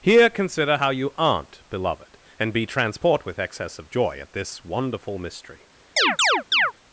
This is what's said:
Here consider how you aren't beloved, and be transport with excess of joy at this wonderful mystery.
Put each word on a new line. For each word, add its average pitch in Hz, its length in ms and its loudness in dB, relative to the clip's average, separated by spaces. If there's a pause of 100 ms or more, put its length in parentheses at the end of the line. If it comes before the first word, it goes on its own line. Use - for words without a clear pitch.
Here 226 280 8
consider 156 460 0
how 139 180 2
you 135 260 -2
aren't 113 540 0
beloved, 90 480 -4 (180)
and 110 140 -2
be 113 140 -2
transport 135 580 0
with 98 160 -8
excess - 400 -8
of 82 100 -20
joy 92 300 0
at 69 140 -18
this - 280 -8
wonderful 107 560 -6
mystery. - 500 -14 (1300)